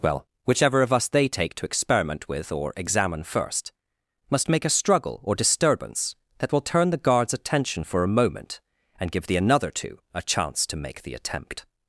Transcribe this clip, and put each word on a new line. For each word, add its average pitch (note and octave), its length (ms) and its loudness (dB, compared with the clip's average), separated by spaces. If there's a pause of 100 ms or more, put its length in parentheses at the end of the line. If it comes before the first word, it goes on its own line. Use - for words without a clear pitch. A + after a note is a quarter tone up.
Well, D2 240 0 (200)
whichever C3 360 4
of B2 100 2
us B2+ 160 2
they C#3+ 200 2
take F2+ 280 -2
to - 100 -6
experiment D#2+ 640 0
with C#2+ 240 -6
or D2 240 -4
examine F2+ 480 -2
first, - 480 -4 (580)
must - 200 0
make D#3+ 160 2
a D#3+ 40 0
struggle D3 540 2
or G2+ 120 2
disturbance - 800 0 (240)
that - 120 -2
will C#3+ 100 2
turn E3+ 280 2
the E3+ 80 0
guards' B2 360 2
attention C3 500 -2
for F2 200 0
a F2+ 40 2
moment G#2+ 540 0 (380)
and F2 120 -4
give F2+ 160 -4
the F2+ 100 2
another G2+ 340 2
two - 280 -10 (140)
a F2 80 -6
chance - 460 -2
to - 80 -8
make D2 260 -8
the C2 120 -10
attempt!" - 520 -10 (220)